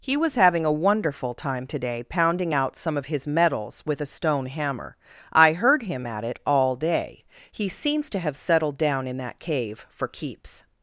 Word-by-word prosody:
He 275 +1 0
was 320 -1 +2
having 180 -7 +5
a 155 - +3
wonderful 150 - 0
time 130 -1 -5
today 125 -5 -4
pounding 170 +4 0
out 135 -2 0
some 160 -4 -1
of 140 -2 -4
his 145 -2 -3
metals 150 -8 +1
with 150 -1 -2
a 150 - -3
stone 145 -1 +1
hammer; 140 -1 -5 0.4
I 160 0 +9
heard 245 - +3
him 145 - -6
at 110 -2 -7
it 120 +2 -6
all 130 -3 +3
day. 160 +6 -3 0.3
He 210 - -4
seems 295 - +1
to 195 - 0
have 150 -5 -3
settled 155 -3 +3
down 135 -4 0
in 125 - -6
that 125 -2 -8
cave 120 -9 -5
for - - -5
keeps." - - -2
150 Hz, 195 wpm, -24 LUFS, 130-170 Hz, 0.4 s, I